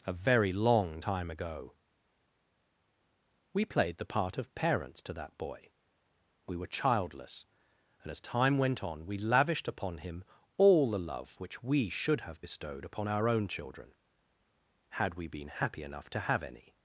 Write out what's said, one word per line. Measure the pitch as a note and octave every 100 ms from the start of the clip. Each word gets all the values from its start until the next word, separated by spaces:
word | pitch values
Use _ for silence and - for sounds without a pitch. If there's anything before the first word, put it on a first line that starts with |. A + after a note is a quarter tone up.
| -
a |
very | F2+ G#2+ B2 G2+
long | F#2 A2+ A2+ F2+ D#2+
time | F#2 F#2+ E2+
ago! | D#2+ E2+ D2+ B1+ _ _ _ _ _ _ _ _ _ _ _ _ _ _ _ _ _ _
We | G3
played | G#3+ - F2 E2+
the |
part | E2+ A2 F#2 -
of | A#2+
parents | - E3 A#2 C2 -
to | -
that | E2 D2 -
boy. | D2 B1+ - _ _ _ _ _ _ _ -
We | F2
were | F2+
childless, | - C#3 A2+ F2+ C2+ B1 - - _ _ _ _ _
and | D2+
as | D2
time | - A#2+ C3 C#3
went | C3 B2+
on, | F2+ D#2 E2+
we | G2+
lavished | A2 B2 D3 D#3 -
upon | - G2 E2+
him | E2+ E2+ - - _ -
all | G3+ F3 B2+
the | G2+
love | E2 C2 C2+ -
which | F2+ -
we | B2 C#3+ G2
should | - - D3
have | E2+ D#2+
bestowed | - - D2+ C#2
upon | C#2 - G#2
our | G#2 A2+
own | A#2 G2+
children | - C#2 - A#1 _ _ _ _ _ _ _ _ _ _
had | - G2 F2
we | E2
been | D2 D2
happy | - C3 -
enough | C#2+ D2 -
to | A2+
have | - C3+
any. | C#2 A#1+ - _